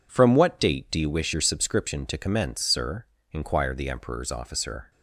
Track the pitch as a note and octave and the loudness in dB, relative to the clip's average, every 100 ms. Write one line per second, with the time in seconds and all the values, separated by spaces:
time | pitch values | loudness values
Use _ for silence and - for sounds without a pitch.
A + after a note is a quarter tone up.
0 | _ - B2 C3 F3 - G#2 C2+ - E2+ | _ 6 8 8 4 4 0 0 -2 -2
1 | D2+ D#2+ D#2+ D#2+ - D#2 - G#2+ - D2 | 0 0 -2 -2 -2 -2 -2 -2 -2 -8
2 | C#2 - - A2 D2+ - - - A#1+ G2+ | -6 -6 -2 -2 -2 -4 -2 -2 -2 -8
3 | - _ _ D#2 - D#2 C2+ C2 C2+ B1 | -12 _ _ -10 -2 0 0 -2 -6 -6
4 | - A#1+ B1 A#1+ B1 - - - - _ | -8 -8 -8 -8 -8 -8 -6 -10 -14 _